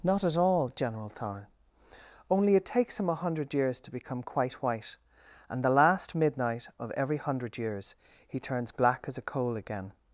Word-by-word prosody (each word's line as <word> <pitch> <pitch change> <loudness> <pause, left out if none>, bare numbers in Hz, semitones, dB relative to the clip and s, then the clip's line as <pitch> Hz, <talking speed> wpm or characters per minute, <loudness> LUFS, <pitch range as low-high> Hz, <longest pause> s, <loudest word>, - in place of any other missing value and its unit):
Not 195 +2 +3
at 170 -2 +2
all, 175 -6 +4
General; 110 -5 -4
thorne 100 -1 -8 0.8
only 200 +1 +5
it 190 - +4
takes 245 -2 +1
him 195 -4 0
a 165 - +2
hundred 160 -4 -3
years 130 -3 +1
to - - -7
become 125 0 -7
quite 130 0 -2
white, 120 -4 -2 0.5
and 130 - -4
the 130 - +5
last 155 +9 +6
midnight 130 -7 0
of 115 -2 -7
every 150 +2 0
hundred 130 -7 -4
years, 105 -4 -4 0.3
he - - -5
turns 125 -3 -4
black 125 0 +3
as 135 - -4
a - - -7
coal 125 -4 -2
again." 100 -2 -8
130 Hz, 185 wpm, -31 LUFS, 120-160 Hz, 0.8 s, last